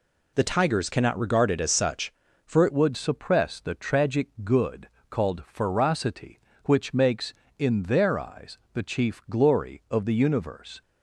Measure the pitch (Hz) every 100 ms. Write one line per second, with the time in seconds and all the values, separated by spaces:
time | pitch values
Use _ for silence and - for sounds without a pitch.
0 | _ _ _ - 127 180 180 104 87 -
1 | 120 92 110 113 117 85 80 - 87 -
2 | - _ _ _ _ 156 175 143 151 123
3 | - - - 180 92 - - 87 - 139
4 | 147 139 139 - 101 123 87 65 - _
5 | _ - 101 85 - - 104 95 143 160
6 | 117 - - - _ _ - 139 - 127
7 | 131 113 - - _ _ 143 107 90 135
8 | 202 104 64 - - - _ 120 110 -
9 | 117 - - 117 147 120 64 69 _ 110
10 | 104 113 143 139 73 - - - _ _